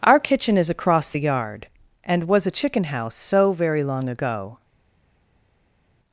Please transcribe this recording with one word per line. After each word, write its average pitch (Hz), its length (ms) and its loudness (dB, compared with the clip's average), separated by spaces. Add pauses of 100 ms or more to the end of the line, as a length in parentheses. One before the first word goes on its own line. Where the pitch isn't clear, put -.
Our 277 160 8
kitchen 240 380 0
is 170 140 2
across 165 420 0
the 151 80 -6
yard, 123 480 -4 (380)
and 175 240 -2
was 196 180 2
a 170 60 -2
chicken 254 320 -2
house 120 320 -6
so 196 340 2
very 160 320 0
long 131 260 -4
ago. 113 500 -6 (1500)